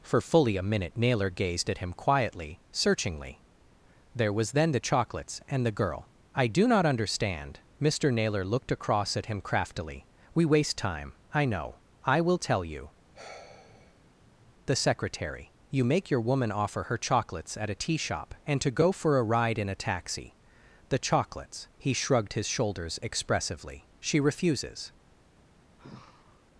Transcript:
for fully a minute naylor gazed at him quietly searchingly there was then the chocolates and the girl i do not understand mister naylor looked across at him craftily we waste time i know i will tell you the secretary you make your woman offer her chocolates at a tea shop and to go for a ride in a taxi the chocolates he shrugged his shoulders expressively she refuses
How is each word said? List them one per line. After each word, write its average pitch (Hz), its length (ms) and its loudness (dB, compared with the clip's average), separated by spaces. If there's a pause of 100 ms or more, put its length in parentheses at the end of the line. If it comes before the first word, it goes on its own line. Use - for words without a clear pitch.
for 123 200 2
fully 120 360 4
a 90 60 -2
minute 98 340 -2
naylor 117 320 2
gazed 90 400 -2
at 101 80 -2
him 90 160 -6
quietly 95 640 0 (120)
searchingly 76 720 -2 (760)
there 110 180 2
was 107 180 0
then 156 200 4
the 123 80 2
chocolates - 680 -2
and 131 180 0
the 113 60 2
girl 92 380 -2 (240)
i 131 140 2
do 170 200 4
not 214 180 4
understand 98 760 -2 (200)
mister 147 320 2
naylor 110 320 2
looked 104 280 -2
across 104 440 0
at 104 120 -2
him 101 140 -4
craftily 80 680 -4 (260)
we 165 100 4
waste 151 340 4
time 73 360 -4 (200)
i 147 120 2
know 80 320 -2 (260)
i 135 160 4
will 170 200 2
tell 101 260 0
you 73 240 -10 (1800)
the 135 100 2
secretary 90 760 -2 (180)
you 131 140 2
make 147 260 2
your 135 100 2
woman 117 320 0
offer 101 320 -2
her 120 140 -4
chocolates - 580 -2
at 107 140 -4
a 98 60 -4
tea 165 220 -2
shop - 360 -6 (140)
and 143 140 0
to 143 100 0
go 160 200 4
for 151 260 0
a 120 60 2
ride 113 360 0
in 98 100 -2
a 95 60 -4
taxi - 600 -6 (540)
the 135 80 2
chocolates - 680 -2 (100)
he 135 160 -2
shrugged 117 400 2
his 110 140 -4
shoulders 95 540 -4
expressively - 840 -4 (120)
she - 180 0
refuses - 720 0 (1700)